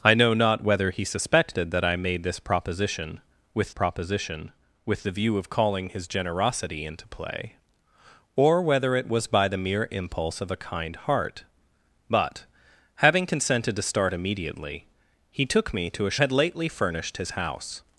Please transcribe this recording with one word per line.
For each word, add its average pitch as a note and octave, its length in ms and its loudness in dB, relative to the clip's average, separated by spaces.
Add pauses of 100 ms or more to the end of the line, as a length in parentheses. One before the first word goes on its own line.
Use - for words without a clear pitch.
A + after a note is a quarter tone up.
I G#2+ 100 8
know A#2 200 6
not A2 320 4
whether G2 280 4
he G2+ 120 -6
suspected F#2 680 0
that F2+ 140 0
I F2 100 2
made F2+ 280 -2
this F2 160 -4
proposition F2 840 -4 (320)
with G#2+ 200 -2
proposition F2 840 -4 (320)
with G#2 200 -4
the G2+ 80 -2
view G#2 260 0
of F#2 120 -6
calling G2 400 0
his F#2 180 -8
generosity F2+ 760 -2
into D#2 240 -12
play, - 460 -10 (800)
or D#3+ 280 4
whether C3+ 340 2
it B2+ 120 -2
was A2+ 200 0
by G2 200 4
the G2 100 0
mere F#2+ 340 0
impulse E2+ 480 -4
of F#2 100 -6
a F#2 60 -2
kind E2 400 -8
heart; - 480 -4 (680)
but, G#2 360 0 (500)
having F3 320 4
consented A#2+ 480 0
to G2+ 60 -2
start F#2+ 300 0
immediately, E2+ 760 -6 (420)
he C#3 160 -2
took - 260 0
me F2 180 -2
to G2+ 180 -4
a - 80 -2
had C3+ 160 2
lately E3 380 0
furnished E2+ 480 -4
his F#2 140 -6
house. - 520 -8 (160)